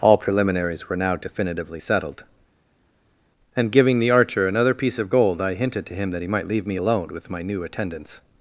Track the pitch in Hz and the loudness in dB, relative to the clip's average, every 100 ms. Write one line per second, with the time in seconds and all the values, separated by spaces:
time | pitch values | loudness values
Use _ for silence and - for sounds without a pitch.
0 | 110 104 - 101 98 90 87 82 - 90 | 8 6 4 2 2 0 -2 -6 -6 -2
1 | 92 87 - - 92 85 82 82 - 101 | 0 -2 -4 -4 -4 -4 -8 -10 -2 -2
2 | 78 - - _ _ _ _ _ _ _ | -2 -12 -20 _ _ _ _ _ _ _
3 | _ _ _ _ _ - 113 131 127 123 | _ _ _ _ _ -2 4 4 4 4
4 | 117 123 113 - 95 107 123 127 131 - | 4 4 4 2 2 2 0 0 -2 -2
5 | 98 127 107 85 95 92 127 107 - 90 | 0 2 2 0 -4 -2 -4 -4 -8 -6
6 | 98 87 87 104 87 107 98 92 95 113 | -4 -4 -2 -4 -2 -4 -2 -2 0 0
7 | 80 80 - 87 90 101 82 - 95 80 | -2 -10 -10 -8 -6 -6 -6 -6 -6 -8
8 | 76 - _ _ | -14 -20 _ _